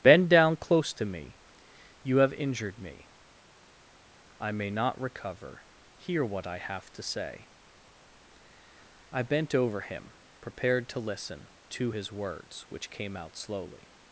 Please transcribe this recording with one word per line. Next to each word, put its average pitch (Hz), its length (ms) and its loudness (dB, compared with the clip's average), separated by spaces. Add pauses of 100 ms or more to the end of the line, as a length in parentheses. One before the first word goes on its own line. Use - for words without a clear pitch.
Bend 170 260 10
down 165 260 8
close - 380 2
to - 120 -4
me 85 300 -8 (680)
you 131 140 2
have 135 160 6
injured 110 460 -4
me; 87 300 -14 (1300)
I 110 140 -6
may 104 180 -4
not 113 300 -2
recover; - 600 -10 (340)
hear 170 260 -2
what 98 240 -4
I 90 120 -6
have 95 340 -8
to 104 100 -12
say." 73 460 -8 (1600)
I 131 100 -2
bent 147 320 0
over 120 280 2
him, - 320 -12 (260)
prepared 127 500 -2
to 127 120 -6
listen 98 480 -8 (220)
to 120 200 -2
his 107 240 -6
words, 98 560 -8
which - 220 -12
came 98 260 -8
out 82 180 -12
slowly. - 540 -10 (240)